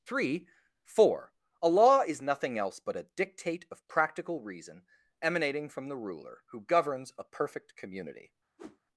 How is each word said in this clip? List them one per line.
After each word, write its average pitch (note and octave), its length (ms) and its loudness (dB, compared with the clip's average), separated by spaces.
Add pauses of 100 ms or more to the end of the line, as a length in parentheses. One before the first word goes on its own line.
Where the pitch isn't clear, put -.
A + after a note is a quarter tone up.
Three, F3+ 420 -2 (360)
four), - 500 4 (280)
a E3+ 80 4
law A#3+ 320 8
is D3 200 -4
nothing C#3 360 -2
else G2 220 -4
but G2 160 -6
a F2 120 -10
dictate F3+ 640 -6
of - 180 -18
practical D#3+ 540 -2
reason F2+ 460 -16 (340)
emanating D3+ 480 -2
from C3+ 200 -10
the C#3 80 -10
ruler D#2 540 -12
who A2+ 100 -14
governs C#3 560 0
a - 80 -14
perfect - 500 -8
community. F#2 600 -14 (640)